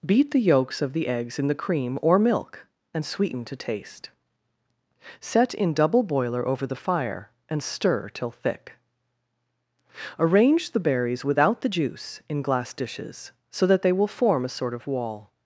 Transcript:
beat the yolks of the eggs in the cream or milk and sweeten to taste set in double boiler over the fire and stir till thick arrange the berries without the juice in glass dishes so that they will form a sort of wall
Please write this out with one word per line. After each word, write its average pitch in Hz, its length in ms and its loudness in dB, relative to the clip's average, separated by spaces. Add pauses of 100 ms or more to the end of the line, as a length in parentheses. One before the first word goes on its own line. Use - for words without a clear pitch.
beat 233 280 2
the 277 80 2
yolks 143 420 2
of 135 120 -2
the 165 140 -2
eggs 120 300 -4
in 139 100 0
the 147 80 0
cream 139 460 -4
or 170 160 6
milk 214 480 0 (280)
and 151 120 -2
sweeten 127 400 -4
to 135 100 -10
taste - 540 -10 (1080)
set - 340 2
in 175 200 0
double 160 300 4
boiler 123 440 -2
over 135 180 -2
the 131 100 -6
fire 135 560 -4 (180)
and 156 120 -2
stir - 480 -2
till 120 220 -8
thick - 420 -6 (1400)
arrange 214 540 4
the - 80 0
berries 127 460 0
without 143 360 2
the 254 80 -2
juice - 600 -4
in 147 120 -2
glass 131 320 -2
dishes - 580 -10 (180)
so - 180 0
that 190 140 4
they 185 100 4
will 190 160 2
form 175 380 0
a 127 40 -6
sort 123 240 -4
of 120 140 -10
wall 113 440 -6 (140)